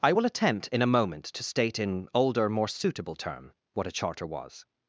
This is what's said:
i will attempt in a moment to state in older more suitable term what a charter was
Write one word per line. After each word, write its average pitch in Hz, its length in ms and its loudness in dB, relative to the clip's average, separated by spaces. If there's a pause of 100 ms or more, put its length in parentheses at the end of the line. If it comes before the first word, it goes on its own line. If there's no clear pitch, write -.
i 143 100 6
will 220 120 4
attempt 156 440 0
in 123 140 0
a 123 40 4
moment 107 400 2
to - 180 -10
state 117 340 0
in 95 360 -2
older 120 340 4
more 107 200 0
suitable 87 480 -4
term 65 360 -10 (220)
what 95 120 -2
a 90 60 -6
charter 85 340 -4
was 69 380 -10 (240)